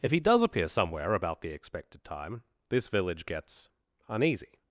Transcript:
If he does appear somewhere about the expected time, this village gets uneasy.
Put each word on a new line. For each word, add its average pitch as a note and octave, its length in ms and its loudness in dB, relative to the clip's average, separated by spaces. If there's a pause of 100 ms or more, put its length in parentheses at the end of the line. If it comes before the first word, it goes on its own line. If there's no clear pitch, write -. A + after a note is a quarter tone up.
If C3 100 0
he E3 80 4
does A3+ 220 6
appear G#2 260 2
somewhere E2 460 0
about E2+ 280 -2
the E2+ 80 -6
expected - 540 -12
time, D#2+ 400 -10 (260)
this B2 180 0
village F2+ 380 0
gets - 440 -10 (400)
uneasy. A2+ 500 -2 (120)